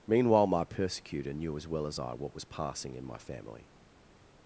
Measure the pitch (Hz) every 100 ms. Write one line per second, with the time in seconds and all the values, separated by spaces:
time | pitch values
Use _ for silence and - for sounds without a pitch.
0 | - 113 123 110 101 85 82 - 95 -
1 | - 76 67 73 82 76 80 80 76 76
2 | 62 60 69 80 - - 76 65 69 64
3 | 65 57 - 64 50 58 - - - -
4 | - - - -